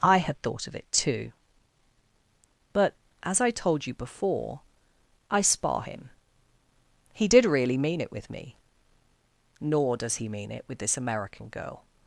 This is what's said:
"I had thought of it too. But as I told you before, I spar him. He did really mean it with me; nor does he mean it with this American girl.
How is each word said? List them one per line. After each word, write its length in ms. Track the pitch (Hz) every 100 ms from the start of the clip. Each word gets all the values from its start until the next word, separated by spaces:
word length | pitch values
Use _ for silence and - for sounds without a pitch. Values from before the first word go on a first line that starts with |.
"I 140 | 170 190
had 240 | 165 147
thought 260 | 117 - -
of 80 |
it 100 | - -
too. 400 | - - 110 113 _ _ _ _ _ _ _ _ _ _ _ _ _ _
But 200 | 202 196 _ _ _
as 160 | - 190
I 120 | 247
told 340 | 233 190 151
you 80 | 131
before, 680 | 123 123 - 196 139 113 135 _ _ _ _ _ _ _
I 120 | 202
spar 420 | 190 - 147 62
him. 280 | - - - - _ _ _ _ _ _ _ _ _
He 160 | - 208
did 180 | 240
really 320 | 240 143 123 131
mean 220 | 147 170
it 120 | 117
with 180 | 117 -
me; 260 | - - - _ _ _ _ _ _ _ _ _ _
nor 380 | 151 151 135 120
does 180 | 117
he 140 | - 110
mean 220 | 104 104
it 140 | 117 -
with 100 | 127
this 200 | 107 135
American 500 | 123 110 98 - 110
girl. 360 | - - - _ _